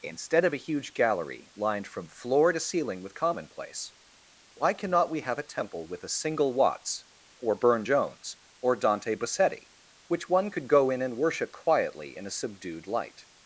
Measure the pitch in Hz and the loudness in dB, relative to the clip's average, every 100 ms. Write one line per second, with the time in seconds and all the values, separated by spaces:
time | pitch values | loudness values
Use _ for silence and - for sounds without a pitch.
0 | 78 82 - 160 175 143 - 147 - - | -12 -12 0 2 2 -2 -4 -6 -6 0
1 | 117 95 76 65 71 101 104 104 98 - | 2 2 -4 -10 -16 -4 -2 -2 -6 -10
2 | 82 - 120 135 165 165 - 180 131 92 | -12 -12 0 4 4 2 -2 -2 -4 -6
3 | 95 - 165 143 78 - - - - - | -10 -4 -2 -2 -8 -14 -12 -10 -12 -16
4 | - - - - - - 160 208 196 175 | -20 -20 -20 -20 -20 -2 -2 -2 0 2
5 | 165 156 127 120 - - 107 82 82 87 | 2 -2 -4 -6 -6 -8 -6 -8 -8 -10
6 | - - 156 151 139 127 110 - - - | -6 -4 -2 0 0 4 4 4 -6 -8
7 | - - - - 117 104 120 117 107 139 | -10 -20 -20 -4 -2 4 4 4 2 2
8 | 87 - - - - - 123 117 113 104 | 0 -6 -14 -14 -20 -2 0 2 2 2
9 | 117 107 117 - 190 - - - - - | 0 -2 -2 2 2 0 -14 -20 -20 -20
10 | - 170 - 185 202 190 131 147 135 127 | -4 -4 2 2 2 -6 4 6 6 0
11 | 131 117 156 - 117 - - 147 85 78 | -2 0 0 0 -6 -2 2 4 2 -4
12 | 71 80 98 - 117 98 90 82 85 113 | -12 -10 -8 -6 -6 -6 -10 -10 -4 -4
13 | 71 - - - | -4 -14 -20 -20